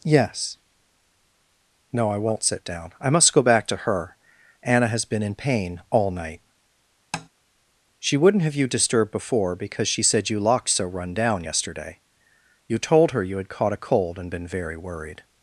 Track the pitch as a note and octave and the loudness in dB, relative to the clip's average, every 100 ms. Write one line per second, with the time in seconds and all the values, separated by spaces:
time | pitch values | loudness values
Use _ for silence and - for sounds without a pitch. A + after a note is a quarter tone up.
0 | D#3+ D3+ A2 - - - _ _ _ _ | 6 4 4 -4 -10 -12 _ _ _ _
1 | _ _ _ _ _ _ _ _ _ A#2+ | _ _ _ _ _ _ _ _ _ -2
2 | A2 G#2 A2 A2 - F#2 - E2+ E2 - | 0 0 -2 0 -2 -4 -8 -10 -12 -6
3 | C3+ E3 - D3+ B2 A2+ - G2 - F#2 | 0 4 6 6 6 4 4 -4 -2 -2
4 | D#2+ _ _ _ _ _ C3+ B2 A#2 A2+ | -4 _ _ _ _ _ 0 2 2 -2
5 | - G#2+ G#2 G2+ C#3+ A#2+ F2+ F2 _ A#2+ | -4 -4 -4 -4 -2 -2 -2 -8 _ 0
6 | G2 F2+ D#2+ D#2+ _ _ _ _ _ _ | 0 -4 -10 -12 _ _ _ _ _ _
7 | _ - - _ _ _ _ _ _ _ | _ -14 -14 _ _ _ _ _ _ _
8 | - C#3 F3+ G#3 D#3 C#3+ C3 A#2+ - A#2 | -2 4 4 4 0 0 0 0 2 2
9 | G#2+ G#2 - A#2+ F#2 F2+ G2+ - A2 - | 2 -4 -2 -2 0 -4 -8 -4 -4 0
10 | A2 A2+ G2 G#2+ G#2 B2 - - F#2 F#2 | 0 0 0 0 2 2 0 -2 -2 -6
11 | F2+ F#2 A#2 G2 E2 - - D#2+ D#2 - | -6 -2 0 0 -4 -6 -6 -12 -14 -16
12 | _ _ _ _ _ _ _ A2+ - D#3+ | _ _ _ _ _ _ _ -6 4 4
13 | E3 B2+ F#2 G2 F#2+ - G#2+ G2+ - A#2+ | 4 0 -4 -6 -8 -2 -2 -2 0 0
14 | F2 E2+ F2 F2 F2 F#2 E2 E2 F2+ E2+ | 0 -6 -10 -8 -6 -6 -6 -8 -10 -10
15 | D#2 - _ _ | -12 -14 _ _